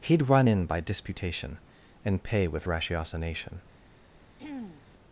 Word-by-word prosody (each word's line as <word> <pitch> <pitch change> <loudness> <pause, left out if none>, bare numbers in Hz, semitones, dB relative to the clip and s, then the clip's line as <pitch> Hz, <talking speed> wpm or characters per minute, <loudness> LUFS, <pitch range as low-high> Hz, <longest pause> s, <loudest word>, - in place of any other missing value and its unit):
He'd 160 -4 +4
run 135 -2 +7
in 105 -6 +4
by 80 +1 -2
disputation, 95 0 -4 0.5
And 95 -3 0
pay 100 -5 +1
with 80 +2 -5
ratiocination. 80 0 -4
90 Hz, 105 wpm, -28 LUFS, 80-105 Hz, 0.5 s, run